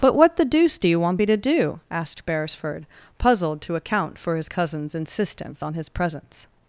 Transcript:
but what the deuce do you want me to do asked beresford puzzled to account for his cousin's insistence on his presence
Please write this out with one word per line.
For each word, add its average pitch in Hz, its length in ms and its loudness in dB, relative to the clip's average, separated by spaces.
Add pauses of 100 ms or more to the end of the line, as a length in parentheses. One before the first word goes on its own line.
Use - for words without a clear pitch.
but 262 140 6
what 320 200 8
the 330 100 2
deuce 302 340 2
do 180 100 2
you 170 100 4
want 175 220 0
me 208 60 2
to 214 120 2
do 202 440 0 (100)
asked 165 340 -8
beresford 156 640 -6 (300)
puzzled 175 440 2
to 170 140 -4
account 175 420 -4
for 165 200 -2
his 160 100 -4
cousin's 151 500 -4
insistence 156 720 -6
on 151 100 -6
his 160 160 -8
presence - 580 -8 (220)